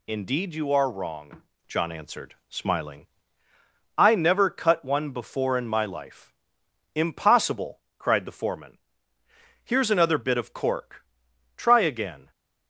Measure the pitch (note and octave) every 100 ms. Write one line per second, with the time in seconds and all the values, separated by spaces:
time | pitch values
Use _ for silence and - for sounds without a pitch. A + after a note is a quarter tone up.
0 | - A2 F#2+ C#3+ F#3+ D#3+ D3 C#3+ C3+ F#2+
1 | F2 D#2 D2 - _ _ _ G2 E2+ D#2+
2 | D2+ D2+ C#2 - _ - G2+ E2+ D2+ D2
3 | E2+ _ _ _ _ _ _ _ _ -
4 | G3 G#3+ D#3+ F#3 G3 - E3 E3 C3 C#3+
5 | D3+ B2+ - C#3 C3 B2+ A#2 A2 G#2+ E2
6 | C#2 - - _ _ _ _ _ _ D#3
7 | E3 - G3+ A#3 - A2+ E2 - _ _
8 | - G#2+ F#2+ - A2 E2+ C#2 A#1+ _ _
9 | _ _ _ _ _ _ - B3+ A3 G3
10 | E3 D3+ A#2+ B2 A2+ - C3 E2+ _ -
11 | _ _ _ _ _ - - A#3+ F3 A#2+
12 | G2 D2 C2+ _ _ _